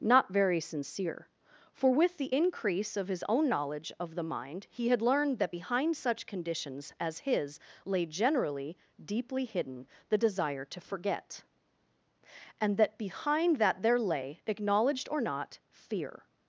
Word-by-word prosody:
Not 245 -3 +7
very 195 -4 +4
sincere, 160 +3 -5 0.4
for 260 -1 +4
with 345 +6 +4
the 265 -2 -1
increase 215 - +1
of 200 -1 -2
his 185 -2 -3
own 270 +7 +4
knowledge 150 -6 -2
of 170 -2 -6
the 170 - -2
mind 160 +3 -6
he 240 -1 -3
had 245 -2 +4
learned 270 +2 +3
that - - +1
behind 245 - 0
such 235 -5 -2
conditions 160 -7 -5
as 165 -1 -3
his 150 - -1 0.3
lay 185 -3 +1
generally, 165 - 0 0.3
deeply 255 +5 -2
hidden, 130 - -5 0.2
the 215 - +5
desire 180 -11 0
to 180 +6 -10
forget. 195 +2 -5 1.1
And 205 -2 +1
that 215 -1 +4
behind 295 - +1
that 190 -3 +3
there 240 +2 +5
lay, 155 - -2
acknowledged 215 +6 +2
or 300 - 0
not, - - -3
fear. - - -7
205 Hz, 150 wpm, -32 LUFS, 170-250 Hz, 1.1 s, Not